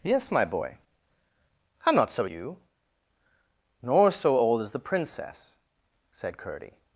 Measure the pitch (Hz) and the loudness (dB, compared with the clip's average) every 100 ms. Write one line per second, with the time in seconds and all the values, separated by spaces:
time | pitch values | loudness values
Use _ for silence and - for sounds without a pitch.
0 | 180 262 - 143 90 90 67 - _ _ | 0 0 2 0 2 -2 -6 -12 _ _
1 | _ _ _ _ _ _ _ _ - 262 | _ _ _ _ _ _ _ _ 2 4
2 | 113 - 95 82 110 185 _ _ _ _ | 2 -2 -6 -6 -12 -14 _ _ _ _
3 | _ _ _ _ _ _ _ _ 120 143 | _ _ _ _ _ _ _ _ 2 6
4 | 202 - 160 131 117 117 104 - - 185 | 6 4 2 4 2 0 -2 -8 -4 -4
5 | 151 - - - - - _ _ _ _ | -4 -10 -14 -16 -20 -20 _ _ _ _
6 | _ - 92 - 92 73 50 _ _ | _ -10 -10 -10 -12 -12 -14 _ _